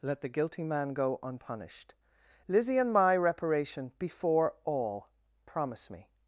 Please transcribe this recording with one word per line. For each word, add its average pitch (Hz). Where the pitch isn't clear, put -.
Let 139
the 135
guilty 156
man 147
go 131
unpunished. 120
Lizzie 233
and 247
my 185
reparation 156
before 160
all! 113
Promise 131
me! 87